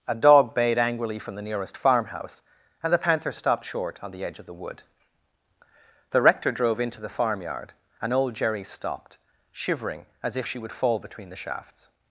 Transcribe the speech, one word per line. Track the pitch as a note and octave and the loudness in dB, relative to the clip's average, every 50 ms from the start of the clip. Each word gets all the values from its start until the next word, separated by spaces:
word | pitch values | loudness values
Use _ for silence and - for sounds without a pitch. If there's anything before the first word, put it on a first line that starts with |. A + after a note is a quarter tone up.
| _ | _
A | - A2+ | -4 -2
dog | A#2 B2+ D3 D3 C#3+ C3 A#2 - | 6 8 10 10 10 8 6 2
bayed | B2 A#2+ A#2+ A#2 A#2+ | 2 2 4 4 4
angrily | A#2 A#2 A#2+ A#2 A#2+ A2 G#2+ G#2+ | 2 2 0 -2 -4 -4 -4 -8
from | - - G2 | -8 -8 -8
the | G2+ G#2 | -8 -6
nearest | G#2+ G#2+ G2+ F#2+ - - | -4 -4 -4 -6 -6 -10
farmhouse, | - - C#3 B2+ A#2+ A2 - F2 E2 - - - - _ _ _ _ _ _ _ _ | 0 4 4 4 4 2 -2 -10 -10 -10 -12 -14 -18 _ _ _ _ _ _ _ _
and | - D#3+ E3+ | 0 0 0
the | - | 2
panther | - F3 E3 D#3 - C#3+ A#2+ | 2 0 0 0 -2 -6 -6
stopped | - - C#3 A#2+ - - | -2 0 0 0 0 -2
short | - - A2+ F#2 E2+ - - | -8 -6 -4 -4 -4 -6 -8
on | - G2+ | -10 -10
the | F#2+ F#2 F#2+ | -8 -6 -6
edge | F2 E2+ - | -6 -6 -10
of | F#2 | -14
the | - F2 | -14 -12
wood. | F2 F#2 - - - - _ _ _ _ _ _ _ _ _ _ _ _ _ _ _ - _ _ _ _ - _ _ _ _ | -10 -10 -10 -10 -12 -16 _ _ _ _ _ _ _ _ _ _ _ _ _ _ _ -20 _ _ _ _ -20 _ _ _ _
The | - B2+ | 0 6
rector | A#2+ D#3 F#3 - - C#3 | 6 6 6 6 -2 -4
drove | A#2+ B2 B2 A#2 A2 G#2+ | 0 2 0 0 2 0
into | A#2+ A#2+ A2 A2 | -2 -4 -4 -8
the | G#2+ G#2 - | -12 -10 -2
farmyard; | - A#2+ A2+ G#2+ G2 F2 E2 C#2+ A#1+ - - - _ _ _ _ _ | -2 0 0 0 -4 -4 -6 -8 -8 -10 -14 -18 _ _ _ _ _
and | - A2+ B2 | -4 0 0
old | C3 C3+ B2+ A2+ | 2 0 0 -2
Jerry | - B2+ A2+ A2 G#2 F#2+ | -2 -2 -2 -2 -4 -8
stopped, | - - - - F2+ C#2+ - _ - - _ _ _ _ _ _ _ | -10 -12 -8 -6 -6 -6 -6 _ -20 -20 _ _ _ _ _ _ _
shivering | _ - - - D#3+ C3 A#2+ G2+ D#2 D#2 - _ _ _ - | _ -6 -4 -4 -2 -2 -4 -6 -6 -8 -12 _ _ _ -8
as | B2 G2+ | -4 -4
if | C3 A#2+ | -4 -6
she | - - B2+ | -6 -8 -8
would | A2 G#2+ | -10 -10
fall | - - - B2 A#2 G#2 | -6 0 0 0 0 0
between | F#2+ F#2+ - - G2+ F2+ | -4 -10 -14 -14 -14 -14
the | F2+ | -14
shafts. | - - - C2+ - - - _ - - _ _ _ _ _ | -12 -8 -8 -8 -8 -10 -16 _ -20 -20 _ _ _ _ _